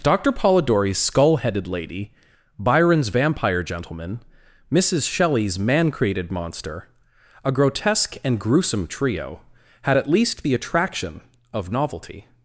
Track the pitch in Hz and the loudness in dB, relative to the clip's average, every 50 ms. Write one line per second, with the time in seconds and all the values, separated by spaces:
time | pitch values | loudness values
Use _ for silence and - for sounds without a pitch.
0 | - 147 170 196 - 277 262 - - 196 185 185 151 120 113 101 101 98 95 - | 2 2 0 2 0 -2 -2 2 2 4 4 4 4 4 2 2 2 2 0 -2
1 | - - - 131 139 156 160 127 - 120 98 101 - 90 90 90 82 76 85 95 | -2 0 2 4 4 4 4 2 0 -2 -2 -2 -4 -4 -6 -6 -6 -6 -8 -10
2 | 101 - _ _ _ _ _ _ _ _ _ - 101 123 127 156 170 170 170 156 | -10 -10 _ _ _ _ _ _ _ _ _ -2 0 2 4 4 6 6 4 4
3 | 135 107 90 120 139 156 151 - - 104 92 90 87 - 90 85 85 - 82 82 | 2 2 2 2 2 2 0 0 0 0 0 0 -2 -4 -6 -8 -8 -10 -12 -10
4 | 82 87 107 117 - - - - _ _ _ _ _ _ 135 170 185 - 185 147 | -8 -8 -8 -10 -10 -18 -20 -20 _ _ _ _ _ _ 0 2 2 2 -2 -2
5 | - - - - 180 165 147 117 107 101 82 87 98 117 135 160 165 156 139 - | -2 -4 0 0 2 2 2 2 0 0 -2 -2 0 2 2 4 2 2 0 0
6 | 127 101 98 95 90 82 98 87 85 82 - - - 78 78 85 - _ _ _ | 0 0 0 -2 -4 -4 -6 -6 -6 -8 -10 -10 -12 -10 -12 -12 -14 _ _ _
7 | _ _ _ _ _ _ _ - - 135 135 131 143 135 135 - - 214 214 208 | _ _ _ _ _ _ _ -6 -4 -2 2 2 2 2 2 0 -2 0 0 0
8 | - - - - - 135 123 104 98 107 127 175 185 - - 104 87 78 - - | -2 -4 -6 -6 -2 -2 -2 0 2 2 2 2 2 0 -2 -4 -4 -6 -4 -4
9 | 139 135 101 80 69 65 80 - - - - _ _ _ _ _ - 139 135 139 | -2 -2 -2 -4 -6 -10 -12 -16 -18 -20 -20 _ _ _ _ _ -2 2 2 2
10 | - 139 156 214 233 233 - - - 151 127 117 - - - 170 180 185 - - | 2 4 2 2 2 0 -2 -4 -2 0 0 0 -2 -2 -2 0 0 -2 -4 -8
11 | - 85 78 - - _ _ _ _ _ - 110 92 90 104 127 131 - 104 82 | -8 -8 -10 -14 -20 _ _ _ _ _ -8 -6 -6 -4 -2 -2 -2 -2 -4 -10
12 | - - 76 92 - _ _ _ | -12 -14 -18 -18 -18 _ _ _